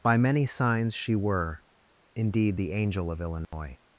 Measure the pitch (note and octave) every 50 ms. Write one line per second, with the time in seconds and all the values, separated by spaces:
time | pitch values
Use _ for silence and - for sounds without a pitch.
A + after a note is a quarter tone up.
0 | - A#2 A#2 A#2 B2 C3 C#3 D3 C#3+ B2+ - - C3 A#2+ A2+ A2+ A2+ A2+ G#2+ -
1 | - - A2 G#2 G2 G#2 G2 F2+ E2+ E2 D#2+ - _ _ _ _ _ _ _ _
2 | _ _ _ A2+ A2+ G#2+ G2+ A2+ A2 G#2 F#2+ F#2 G2 D#2 F2+ G#2 G#2+ G#2 F#2 F#2+
3 | F2 E2+ E2 D#2+ E2+ E2 E2 D#2+ D#2+ - - D#2+ D#2 C#2+ C2 _ _ _ _